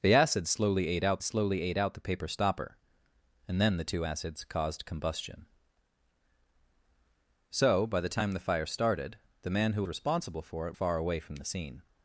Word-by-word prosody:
The - - +7
acid 80 - +7
slowly 95 -1 +3
ate 85 +1 0
out 95 -1 +3
slowly 100 -4 +1
ate 90 +1 -2
out 100 -1 +1
the - - -13
paper 90 -2 -4
stopper, - - -1 0.7
and 90 +2 0
then 105 -4 +5
the 80 - -3
two 85 +1 -2
acids 80 -1 -5
caused 80 0 -3
combustion. 80 +1 -5 2.0
So, 110 - +5
by 95 -5 0
the 90 - -2
time 105 -2 0
the 95 - -3
fire 80 -3 0
started, 115 +5 -1 0.2
the 90 - -5
man 105 +2 +2
who 105 - 0
responsible 90 - -2
for 80 +1 -6
it 85 - -10
far 85 -1 -1
away 80 +1 -1
from 75 -2 -12
the 70 -1 -12
scene." 75 -10 -6
90 Hz, 180 wpm, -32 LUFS, 80-100 Hz, 2.0 s, The